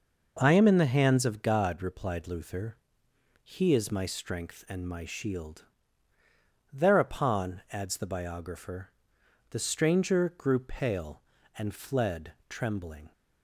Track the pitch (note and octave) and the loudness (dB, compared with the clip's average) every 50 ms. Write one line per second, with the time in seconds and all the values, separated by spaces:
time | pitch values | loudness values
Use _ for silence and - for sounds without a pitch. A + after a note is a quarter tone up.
0 | _ _ _ _ _ _ _ - B2+ C#3 E3 G3 A3 G#3+ F#3+ F3+ D#3+ B2+ B2 C#3+ | _ _ _ _ _ _ _ 2 4 6 6 8 8 8 6 6 4 4 4 4
1 | C#3 C3+ C3 B2+ B2+ B2 G#2+ A2 - A2+ G#2+ G#2+ G2+ F2+ E2+ E2 F#2 F2+ - - | 6 6 4 4 2 0 -4 -2 0 0 2 2 2 0 -2 -4 -6 -8 -8 -6
2 | - F#2+ F2 E2+ E2 F2 F2 E2 D#2+ - - F2+ G#2 A2+ G#2+ _ _ _ _ _ | -6 -4 -4 -4 -6 -6 -8 -8 -8 -8 -8 -8 -8 -8 -10 _ _ _ _ _
3 | _ _ _ _ _ _ _ _ _ - - - F#3 F#3 D3+ A#2 G2+ - G#2+ G2 | _ _ _ _ _ _ _ _ _ -20 -4 0 2 2 4 2 2 -2 -4 -4
4 | F#2 F2 - - - - F#2+ F2 E2+ D#2+ - - - - G2 F#2 F2+ F2+ F2 E2+ | -4 -4 -6 -10 -8 -8 -8 -8 -8 -10 -14 -20 -14 -12 -10 -8 -6 -6 -8 -8
5 | E2 D#2+ - - - G#2+ F#2+ F2 D#2+ D#2 D#2 - _ _ _ _ _ _ _ _ | -10 -12 -12 -8 -8 -6 -6 -6 -10 -12 -16 -20 _ _ _ _ _ _ _ _
6 | _ _ _ _ _ _ _ _ _ _ _ _ _ _ - C3+ D#3+ G3 G#3 F3+ | _ _ _ _ _ _ _ _ _ _ _ _ _ _ -4 2 4 6 6 6
7 | B2+ - - - D3 C3 G#2+ G2 F#2 F#2 F#2 F#2+ _ _ - G2+ G2+ F#2 - - | 4 2 -2 -2 0 2 2 0 -2 -4 -6 -10 _ _ -8 -8 -6 -6 -6 -8
8 | G#2+ F2+ F#2+ F2+ F2 F2 E2+ F2 E2 F2+ E2+ - - - F2+ F#2 F#2+ _ _ _ | -6 -6 -6 -6 -6 -6 -8 -10 -10 -12 -12 -12 -10 -10 -10 -10 -12 _ _ _
9 | _ _ _ _ _ _ _ _ _ _ - A#2+ - - - - D#3+ D#3 E3+ F#3+ | _ _ _ _ _ _ _ _ _ _ -8 -6 -6 -6 -2 0 2 4 4 2
10 | F3+ - G3 F3+ F3 E3+ - - - C3+ C3 B2+ C3 - - - C#3 B2 G2+ F2+ | 2 2 2 2 2 0 -4 -2 0 2 2 2 0 -6 -8 -4 -2 -2 -2 -2
11 | D#2 D2+ - _ _ _ _ _ _ _ _ - G#2+ G#2 G2 - - - C3+ C3 | -4 -8 -14 _ _ _ _ _ _ _ _ -6 -6 -6 -6 -8 -10 -4 -2 0
12 | A#2 G2+ E2+ D#2+ D#2 - - _ _ _ - - B2+ A2+ G#2+ G2+ F2 E2 D#2 D2+ | 0 0 -2 -6 -10 -16 -20 _ _ _ -10 -6 -4 -4 -4 -6 -8 -10 -14 -16
13 | D2+ D#2 _ _ _ _ _ _ | -20 -20 _ _ _ _ _ _